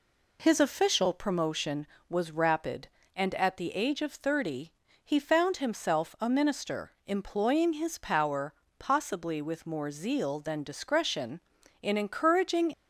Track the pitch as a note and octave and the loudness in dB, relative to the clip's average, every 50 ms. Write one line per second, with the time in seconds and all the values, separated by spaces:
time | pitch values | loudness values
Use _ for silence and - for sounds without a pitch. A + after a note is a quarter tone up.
0 | _ _ _ _ _ _ _ - - D#4+ D#4 - D4 B3+ - - G4 G4+ - - | _ _ _ _ _ _ _ 2 4 4 6 6 4 2 4 0 2 2 4 2
1 | F#3+ F3 E3 - - G#3 F3+ F3 D#3+ D#3+ D#3 - - D#3 C#3+ D3 D3 _ - - | 2 2 0 -2 -2 -2 0 2 0 0 -2 -2 -2 -2 -2 -4 -6 _ -16 -20
2 | _ _ E3+ F3 E3+ D#3+ D3+ D#3+ E3 E3 D#3 D#3 - C3+ B2 A#2 - - _ _ | _ _ -2 -2 -2 -2 0 2 4 4 4 2 0 -6 -6 -6 -10 -16 _ _
3 | _ _ _ F#3 F#3+ F#3+ - - F#3 F#3+ F#3 - F3 D#3+ - F3+ A3 C4+ D4 - | _ _ _ -2 -2 -2 0 0 0 0 0 -2 -6 -4 -2 -2 -2 -2 -2 -2
4 | D4+ C#4+ - - - C#4 D4 D4 B3 E3+ C3 B2 D#3 E3 _ _ _ _ _ _ | -4 -8 -8 -4 -2 -2 0 0 -2 -2 -4 -6 -10 -12 _ _ _ _ _ _
5 | _ - D4+ C#4+ - - D#4+ E4 F4 F#4+ F4+ - C#4 A#3+ G3+ - - F#3+ E3 D#3 | _ 0 0 0 4 4 4 4 4 2 0 -2 -4 -4 -4 -4 0 0 2 2
6 | E3 - - _ G#3+ A#3 B3+ C#4 D4 D4 C4 - - - C#3+ G2+ - - _ _ | 0 -4 -6 _ -2 0 2 2 2 2 0 -2 -6 -6 -6 -6 -8 -10 _ _
7 | _ - G3+ G3+ F#3+ - - G#3 G3+ A#3+ C#4+ D#4+ E4+ E4+ D#4 D4 D#4+ E4 - - | _ -6 -6 -6 -6 -4 -2 0 2 2 4 4 2 2 2 0 -4 -6 -6 -8
8 | - - F#3+ D#3 D3+ D3+ C#3+ C#3 C#3 D3+ _ _ _ _ _ _ - - C4+ D4+ | -4 0 2 2 2 2 0 -2 -4 -6 _ _ _ _ _ _ -2 0 0 0
9 | - - G#3 F3 E3 E3+ D#3+ D3+ D3 D#3 E3 D#3 - D#3+ D#3+ D#3 D3 D3 C#3+ D3 | 0 -4 -8 -6 -4 -4 -4 -4 -4 -4 -6 -6 -6 -6 -6 -4 -4 -6 -6 -6
10 | E3+ A3+ C#4+ C#4 F3+ C#3 C#3+ D3+ D3+ D#3+ D#3 D3+ C#3 D3 C#3+ - - - C#4+ - | -4 -2 -2 0 -2 -2 -4 -4 -4 -6 -6 -6 -6 -8 -10 -12 -2 0 0 2
11 | A3 - - D#3 C3 A2+ C#3 F3 _ _ _ _ _ - _ _ - G3+ G3+ G#3 | 2 0 -4 -4 -6 -6 -8 -12 _ _ _ _ _ -20 _ _ -2 -2 0 0
12 | G#3 G3+ - - - D#4+ E4+ F#4 F4+ - - E4+ E4+ D#4+ C#4 _ _ | -2 -4 -4 2 2 4 4 4 2 2 0 0 0 0 -2 _ _